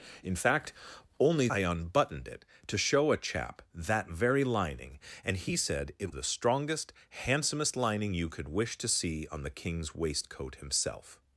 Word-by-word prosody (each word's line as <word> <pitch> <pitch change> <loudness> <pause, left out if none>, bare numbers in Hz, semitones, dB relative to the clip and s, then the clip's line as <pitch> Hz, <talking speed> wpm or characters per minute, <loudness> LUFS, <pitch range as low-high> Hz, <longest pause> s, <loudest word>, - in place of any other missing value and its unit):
In 95 0 -3
fact, 85 - +2 0.5
only 150 -6 +5
I 110 - +1
unbuttoned 85 -6 +1
it - - -14 0.2
to - - -2
show - - +5
a - - +5
chap - - -5
that 95 +6 -1
very 120 +11 +3
lining, 75 - -2 0.2
and 95 - 0
he 170 - -3
said 70 - 0
it - - -6
the - - -11
strongest, 145 +6 +1 0.2
handsomest 150 +2 +1
lining 105 -5 0
you 85 -1 -2
could 70 - -10
wish 110 +9 -1
to 120 - -3
see 80 -8 +1
on 75 -2 -9
the 70 - -6
king's 80 -1 -6
waistcoat 75 -4 -4
himself." 70 0 -2
90 Hz, 165 wpm, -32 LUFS, 80-120 Hz, 0.5 s, only